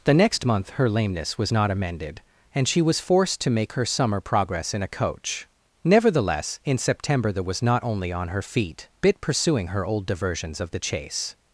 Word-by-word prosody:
The 145 - +6
next 195 - +5
month 100 -5 0
her 130 -3 +2
lameness 100 -7 -1
was 110 -2 -1
not 105 -3 +2
amended, 90 -4 -6 0.3
and 130 -3 +2
she 175 - +4
was 160 -1 +3
forced 185 0 +3
to 135 - +1
make 110 -3 0
her 125 - -1
summer 110 -4 +1
progress - - -1
in - - -3
a - - -4
coach. - - -4 0.3
Nevertheless, 225 +6 +4
in 140 -4 +1
September 125 -3 0
the 95 - -3
was 95 +2 -4
not 120 +1 +3
only 100 -7 -3
on 90 0 -5
her 100 +3 -3
feet, 95 -7 -4
bit 195 +1 +4
pursuing 150 - +1
her 95 +1 -3
old 105 -3 -3
diversions 85 -5 -4
of - - -6
the - - -6
chase. - - -4
110 Hz, 200 wpm, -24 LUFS, 95-140 Hz, 0.3 s, The